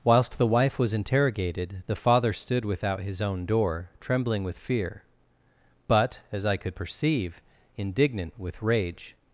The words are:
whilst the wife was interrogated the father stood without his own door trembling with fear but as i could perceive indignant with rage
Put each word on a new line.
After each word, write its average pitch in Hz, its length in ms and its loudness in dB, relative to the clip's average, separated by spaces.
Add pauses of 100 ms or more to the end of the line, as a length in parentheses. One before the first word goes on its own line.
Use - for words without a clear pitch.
whilst 120 340 4
the 120 100 4
wife 120 320 2
was 110 140 2
interrogated 101 920 -2
the 104 100 -2
father 120 380 2
stood 123 320 -2
without 98 360 -2
his 95 200 -6
own 95 240 -2
door 87 440 0 (100)
trembling 120 440 -2
with 90 140 -6
fear 107 460 -4 (840)
but 113 320 2 (120)
as 101 140 -4
i 101 120 2
could - 180 -6
perceive 101 680 -4 (360)
indignant 101 600 0
with 90 240 -8
rage 110 540 -2 (180)